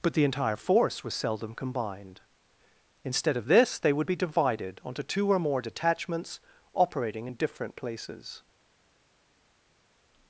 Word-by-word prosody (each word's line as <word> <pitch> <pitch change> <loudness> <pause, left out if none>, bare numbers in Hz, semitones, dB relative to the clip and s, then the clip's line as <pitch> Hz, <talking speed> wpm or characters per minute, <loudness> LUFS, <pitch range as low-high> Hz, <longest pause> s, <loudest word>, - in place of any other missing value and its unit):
But 170 - +1
the 155 - +4
entire 135 -6 +1
force - - +3
was - - -5
seldom 110 0 -3
combined. 105 -7 -6 0.8
Instead 135 +2 +1
of 120 -2 -6
this, 225 - +7
they 145 - +3
would 155 +4 -1
be 185 - 0
divided 130 - 0
onto 125 - -7
two 200 0 +1
or 190 - +4
more 140 -5 0
detachments 165 +7 -2 0.3
operating 125 - 0
in 125 0 -8
different 155 +5 -4
places. 115 -4 -9
130 Hz, 135 wpm, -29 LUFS, 115-165 Hz, 0.8 s, this